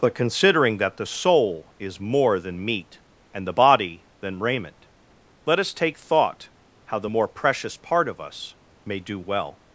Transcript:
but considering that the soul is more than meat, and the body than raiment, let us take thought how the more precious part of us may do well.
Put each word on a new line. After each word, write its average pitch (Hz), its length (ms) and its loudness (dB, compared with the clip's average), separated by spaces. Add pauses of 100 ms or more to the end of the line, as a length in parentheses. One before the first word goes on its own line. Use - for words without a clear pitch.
but 123 140 2
considering 127 600 2
that 95 200 -2
the 104 80 -6
soul 110 720 0
is 95 220 -10
more 110 400 2
than 90 260 -8
meat, 107 360 -8 (340)
and 98 120 -8
the 110 60 -6
body 117 560 4 (140)
than 95 180 -8
raiment, 98 480 -6 (580)
let 165 140 2
us 190 140 -4
take 165 260 -2
thought - 520 0 (340)
how 107 160 -4
the 107 100 -6
more 110 180 0
precious - 520 -2
part 170 280 0
of 95 140 -10
us - 340 -14 (300)
may 101 160 -6
do 101 180 -8
well. 90 400 -6 (160)